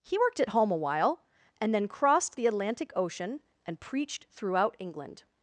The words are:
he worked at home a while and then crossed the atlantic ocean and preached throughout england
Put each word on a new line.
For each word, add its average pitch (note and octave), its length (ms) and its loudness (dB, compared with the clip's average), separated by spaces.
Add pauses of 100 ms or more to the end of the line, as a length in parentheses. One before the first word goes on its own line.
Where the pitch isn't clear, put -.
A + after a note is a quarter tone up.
he - 160 -4
worked A#4+ 220 2
at B3+ 100 2
home A3 220 2
a F3 40 2
while D#3 460 0 (380)
and A3 140 0
then G#3 140 0
crossed C#4+ 500 2
the A#3+ 120 0
atlantic G#3+ 480 -2
ocean F#3 460 -4 (240)
and E3 140 -8
preached - 520 -8
throughout F#3+ 480 0
england D3+ 440 -12 (200)